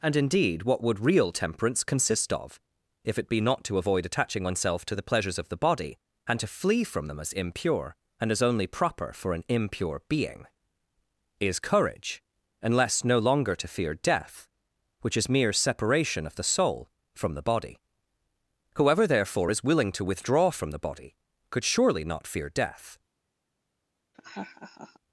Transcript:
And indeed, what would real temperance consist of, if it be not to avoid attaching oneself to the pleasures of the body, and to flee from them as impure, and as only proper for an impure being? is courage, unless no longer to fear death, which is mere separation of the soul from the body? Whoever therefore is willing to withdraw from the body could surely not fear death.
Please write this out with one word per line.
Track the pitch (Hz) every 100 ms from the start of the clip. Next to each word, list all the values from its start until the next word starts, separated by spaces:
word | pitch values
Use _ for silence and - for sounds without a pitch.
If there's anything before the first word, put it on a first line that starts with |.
And | 156
indeed, | 147 139 190 120 82
what | 110 127
would | 117 101
real | 120 190 90
temperance | - 85 80 113 131
consist | - 135 - 220 -
of, | - - - _ _ _ _
if | - 113
it | -
be | 113
not | 110 131
to | - 95
avoid | 92 95
attaching | 87 - 127 104
oneself | 92 92 95 87
to | -
the | 101
pleasures | - 117 101 87
of | 82
the | -
body, | 160 147 76 - _ _ -
and | 117
to | 107
flee | - 190 233
from | 220 - 76
them | 73
as | 76
impure, | 95 90 - 170 123 69 - _ _
and | 113
as | 107
only | 123 113 92
proper | - 170 - 67
for | - 92
an | 85 -
impure | 120 104 - 87 71 _
being? | 151 95 - - _ _ _ _ _ _ _ _ _
is | 101 90
courage, | - 202 110 50 - - _ _ _ _
unless | 113 120 127 -
no | 123 123
longer | 113 143 110
to | 87 80
fear | - 80
death, | 78 - 123 - - - _ _ _ _ _
which | 117 117
is | 110
mere | 135 117
separation | - - - 110 147 151 - 78
of |
the | -
soul | - - 175 64 - _ _
from | - 101
the | 73
body? | 76 117 60 - _ _ _ _ _ _ _ _ _
Whoever | - 143 165 214
therefore | 120 98 - 87
is | 107
willing | 123 160 104
to | -
withdraw | 95 95 - 139 180
from | - 78
the | 76
body | 78 69 - _ _ _ _
could | 127
surely | - - 254 104
not | 78 80 -
fear | - 73
death. | - 104 - - - _ _ _ _ _ _ _ _ _ _ _ _ - 202 - - - - - _ _